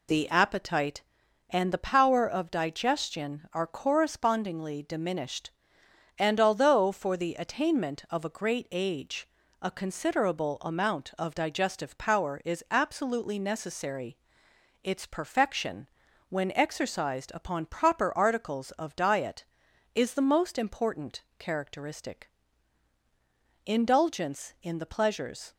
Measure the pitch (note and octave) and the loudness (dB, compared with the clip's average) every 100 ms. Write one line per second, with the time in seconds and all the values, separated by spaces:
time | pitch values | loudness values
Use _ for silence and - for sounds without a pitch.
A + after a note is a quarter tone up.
0 | - D#3 - E3 G3+ F#3+ - D#3+ C#3+ - | 2 0 4 4 4 2 -2 -2 -2 -6
1 | _ _ _ _ _ F3+ F#3 F3+ - C4+ | _ _ _ _ _ -2 0 -2 2 4
2 | C4 B3+ A#3 F#3 E3+ E3+ D#3+ D#3+ A#3+ D4 | 6 4 2 -2 -2 -2 -2 0 0 0
3 | - E3 C#3+ D3 - E3 E3 - C#4 D4 | -2 -6 -8 -8 -8 -4 -4 -2 2 2
4 | D#4+ - A#3 A3+ G3+ E3 D#3 D3 D3 D#3+ | 2 0 0 0 -2 -6 -6 -8 -6 -4
5 | E3+ F#3 B2+ - - _ _ _ _ _ | -2 -4 -4 -8 -12 _ _ _ _ _
6 | _ - G#3 G#3+ A3 G#3 C#4 C4 G3 F#3+ | _ 0 2 6 4 6 6 6 4 0
7 | F#3+ F3+ F3 - F3 - D#4 D4+ D3+ C#3+ | -2 -2 -2 -4 -8 -2 2 2 0 -6
8 | - E3+ D#3+ - G#3+ A#3+ - F3 F#3+ D#3 | -6 -6 -6 -4 -2 -2 -2 -4 -2 -4
9 | - - - _ _ _ F#3 - F#3+ - | -6 -10 -12 _ _ _ -8 -4 -6 -2
10 | E4 E4+ G3+ D#3+ D3+ C#3+ E3+ E3 G#3 E3 | -2 2 2 2 -2 -2 -4 0 0 -2
11 | - - E3 F3 D#3+ D3 F#3 - D3 - | -8 -8 -6 -2 -4 0 -2 -2 -12 -6
12 | - G#3+ D3+ C#3+ D#3+ E3+ - A#3+ D4+ - | 0 2 2 -4 -4 -6 0 0 0 -4
13 | C4+ A#3+ G#3 G#3 G3 G#3+ F3 - D3 C3+ | -4 -2 -2 -4 -2 -4 -6 -8 -6 -6
14 | B2 - _ _ _ _ _ _ - F#3 | -8 -12 _ _ _ _ _ _ -6 -6
15 | - - D#3 - C#4 - C3+ F#2 C3 _ | -6 -10 -2 2 2 0 -6 -8 -14 _
16 | _ _ _ F#3+ F#3+ - D4+ - C4+ - | _ _ _ -2 0 2 2 2 -4 -2
17 | D3 C3 - - - F3 D#3+ - D#4+ E4 | -2 -4 -8 -14 -6 -4 -4 2 2 4
18 | F#3 - G#3+ A3+ - C#3 C3+ - D#3 - | 0 4 4 2 -4 -8 -8 -10 -10 0
19 | F#3 G#3+ A#2+ - _ _ _ _ _ - | 2 4 0 -8 _ _ _ _ _ 0
20 | A#3+ - C4+ D4+ F4+ - A3 - A3+ D3+ | 2 2 4 4 2 -2 -6 -2 -4 -2
21 | C3+ - _ _ - D#3 C#3+ - C#3+ D3 | -10 -12 _ _ -4 -4 -4 -10 -10 -10
22 | B2+ - - _ _ _ _ _ _ _ | -12 -14 -20 _ _ _ _ _ _ _
23 | _ _ _ _ _ _ - A3 A#3 C4 | _ _ _ _ _ _ -2 0 4 6
24 | E4 - D3+ C#3+ - _ F3 E3 D#3+ - | 4 0 -6 -6 -14 _ -8 -6 -6 0
25 | G#3+ G#3 A#2+ - - | 0 0 -8 -10 -16